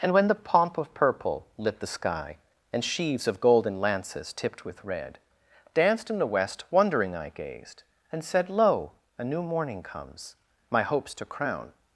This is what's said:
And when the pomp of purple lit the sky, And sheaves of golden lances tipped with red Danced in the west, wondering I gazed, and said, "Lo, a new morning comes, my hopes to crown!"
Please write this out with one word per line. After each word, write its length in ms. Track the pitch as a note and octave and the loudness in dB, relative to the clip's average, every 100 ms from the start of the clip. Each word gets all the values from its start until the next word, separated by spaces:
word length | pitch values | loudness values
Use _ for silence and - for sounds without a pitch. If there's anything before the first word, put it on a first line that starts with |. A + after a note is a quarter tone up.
And 120 | F3+ | 4
when 140 | F#3 G3+ | 4 4
the 80 | |
pomp 420 | G#3 - F3 F3 E3+ | 0 4 4 4 -2
of 160 | D3 | -8
purple 520 | - C#3 A#2+ F#2+ C#2+ - - | 2 2 2 -4 -6 -10 -4
lit 220 | G#2+ G#2 | -4 -2
the 80 | G2+ | -10
sky, 500 | - F#2+ E2 D2 D2+ _ _ _ | -4 -2 -2 -8 -14 _ _ _
And 120 | A#2 | -4
sheaves 420 | - - E3 B2+ - | -2 -2 -2 0 -2
of 140 | G2 | 2
golden 400 | B2 A#2 G#2+ F#2+ | 6 6 4 -2
lances 520 | G2+ F#2+ F#2 - D#2 | 0 0 -4 -10 -10
tipped 320 | - A#2 - | -6 -8 -6
with 180 | - F2+ | -14 -12
red 360 | G2+ F2 C2+ - _ _ _ _ _ | -6 -6 -6 -14 _ _ _ _ _
Danced 340 | D#3+ F3+ A3 - | 2 4 2 -4
in 80 | G#3 | -2
the 140 | C3+ | 0
west, 320 | G2+ F#2+ - - | 0 0 -6 2
wondering 440 | F3 G3+ C#3+ F#2+ | 4 4 2 0
I 140 | F2 D2 | -4 -8
gazed, 540 | - D2 A#1+ - - _ _ _ | -10 -10 -12 -16 -20 _ _ _
and 140 | D#3+ | -10
said, 240 | - F#3 F3+ | 0 0 0
"Lo, 420 | G3 A3 A#2+ D2+ _ _ - | 4 4 4 -4 _ _ -8
a 60 | |
new 180 | B2 D#3 | -4 -4
morning 420 | E3+ E3 D3 G2 | -2 -4 -4 -6
comes, 520 | - D#2 C2+ - - _ _ _ _ | -10 -12 -12 -16 -20 _ _ _ _
my 120 | A#2 | 0
hopes 320 | G2+ C#3+ - | 2 -2 -4
to 100 | - | -12
crown!" 480 | - - C#3+ E2 A1 _ _ | -12 -6 -4 -4 -10 _ _